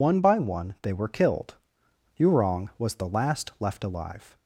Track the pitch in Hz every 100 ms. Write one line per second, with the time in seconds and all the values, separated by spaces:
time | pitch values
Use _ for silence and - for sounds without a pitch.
0 | 143 185 190 220 117 87 90 - 101 92
1 | 107 - 175 85 - - _ _ _ _
2 | _ - 170 151 98 90 98 - 113 -
3 | 90 107 135 151 - _ 104 - 101 90
4 | 82 90 - _